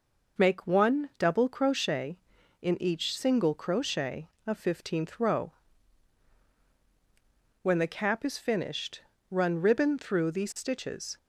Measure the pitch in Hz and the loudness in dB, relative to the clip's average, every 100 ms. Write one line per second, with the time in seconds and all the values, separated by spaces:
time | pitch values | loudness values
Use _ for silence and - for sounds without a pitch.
0 | _ _ _ - 185 185 - 185 214 285 | _ _ _ 4 4 4 0 4 4 2
1 | 285 _ 170 170 254 - 269 269 - 139 | -4 _ 0 2 0 2 0 2 -2 -2
2 | 135 175 _ _ _ _ 175 175 180 165 | -4 -12 _ _ _ _ -2 0 0 -2
3 | - - 262 254 165 151 - 190 277 - | -4 -2 2 4 2 0 -2 -2 -2 -2
4 | 135 139 160 _ - 214 190 170 - 165 | -4 -6 -12 _ -8 -4 -2 -4 -4 -4
5 | 160 - 226 143 - _ _ _ _ _ | -4 -2 0 0 -2 _ _ _ _ _
6 | _ _ _ _ _ _ _ _ _ _ | _ _ _ _ _ _ _ _ _ _
7 | _ _ _ _ _ _ 190 175 165 - | _ _ _ _ _ _ 0 2 0 0
8 | 208 214 - - - 208 - - - - | -2 0 -4 -4 -2 -2 -2 -6 -8 -12
9 | _ _ _ 185 180 170 190 240 294 285 | _ _ _ 0 0 2 2 4 2 0
10 | - 185 160 170 208 - - 254 - - | -2 0 0 -2 -6 -6 -6 -6 -6 -10
11 | - - | -12 -12